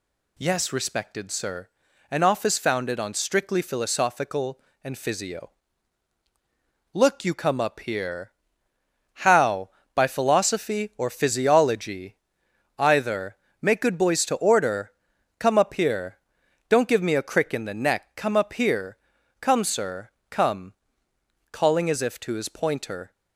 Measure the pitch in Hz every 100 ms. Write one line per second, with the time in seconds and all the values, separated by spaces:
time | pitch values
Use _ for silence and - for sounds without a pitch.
0 | _ _ _ _ 143 180 - 131 - 117
1 | - 110 98 - 107 90 92 _ _ _
2 | _ 147 175 - 220 - 156 127 123 120
3 | 104 - - 196 196 185 - 127 117 -
4 | 120 - 143 147 131 135 _ _ 135 127
5 | - 101 98 85 - _ _ _ _ _
6 | _ _ _ _ _ _ _ _ _ 175
7 | 269 - 185 - 160 131 110 - - 107
8 | 92 87 95 _ _ _ _ _ _ _
9 | _ - 190 175 127 95 95 _ _ -
10 | 131 - 131 160 190 220 - 208 208 -
11 | 123 - 143 120 135 156 147 110 107 95
12 | 92 _ _ _ _ _ _ - 143 147
13 | 120 101 95 _ _ _ 185 226 247 170
14 | 180 165 - 147 190 226 135 101 101 _
15 | _ _ _ _ 226 220 196 - 160 104
16 | 90 _ _ _ _ _ _ 226 233 220
17 | 175 147 - - 151 127 107 104 139 117
18 | _ - 214 208 202 - 233 113 95 -
19 | _ _ _ _ - 254 202 - 95 92
20 | 110 _ _ - 156 98 92 _ _ _
21 | _ _ _ _ _ - 156 160 170 143
22 | 123 - - 110 107 - 160 143 - 92
23 | 90 _ _